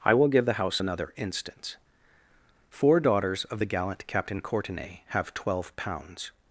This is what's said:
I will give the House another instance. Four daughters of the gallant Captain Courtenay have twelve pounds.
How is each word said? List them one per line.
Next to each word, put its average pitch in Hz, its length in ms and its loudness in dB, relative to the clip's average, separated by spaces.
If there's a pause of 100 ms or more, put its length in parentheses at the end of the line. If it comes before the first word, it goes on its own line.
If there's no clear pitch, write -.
I 110 120 6
will 143 140 6
give 127 160 6
the 117 140 0
House 98 220 0
another 87 380 -4
instance. - 600 -8 (920)
Four 156 320 4
daughters 98 440 2
of 110 140 -8
the 107 80 0
gallant 95 400 -4
Captain 98 360 -4
Courtenay 92 680 -6
have - 240 -2
twelve 92 420 -4
pounds. 87 560 -10 (200)